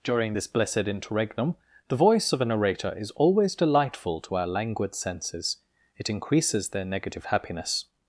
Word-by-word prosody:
During 115 -4 +1
this 105 -2 -3
blessed - - 0
interregnum 110 - -2 0.3
the 130 - +1
voice 220 - +6
of 155 - +1
a 130 - +2
narrator 105 -4 0
is 105 -2 -7
always 190 +5 +4
delightful 145 - +2
to 95 - -5
our 90 -1 0
languid 100 +1 -3
senses; 90 -4 -3 0.4
it - - -4
increases 110 - +1
their 95 -1 -4
negative 95 0 -6
happiness. - - -1
110 Hz, 155 wpm, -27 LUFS, 100-150 Hz, 0.4 s, voice